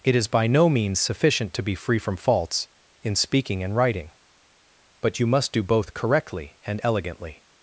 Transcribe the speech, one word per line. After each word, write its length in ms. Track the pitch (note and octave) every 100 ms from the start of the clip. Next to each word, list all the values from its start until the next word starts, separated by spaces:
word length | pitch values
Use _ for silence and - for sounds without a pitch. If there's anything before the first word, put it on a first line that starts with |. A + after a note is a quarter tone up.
It 120 | -
is 120 | B2 G#2+
by 200 | A#2 A2+
no 200 | C#3 E3+
means 320 | C3 G#2 F#2+
sufficient 540 | - A2 D#3 - G#2
to 100 | -
be 120 | G2+
free 240 | F#2 - A2+
from 180 | - F#2
faults, 500 | - G#2+ E2 - - _ _ _
in 120 | A2+
speaking 480 | G2 - C#3 - F#2+
and 120 | F#2
writing; 340 | G#2+ B2+ G2 D#2 _ _ _ _ _ _ _ _ _
but 200 | A2+ -
you 80 | A#2
must 260 | C3+ C3+
do 80 | A#2+
both 320 | F#2+ A2+ G2+
correctly 640 | - A2+ D3 - F2+ D2 _
and 160 | - G#2
elegantly. 600 | A#2+ G#2+ F2 E2 E2+ - _ _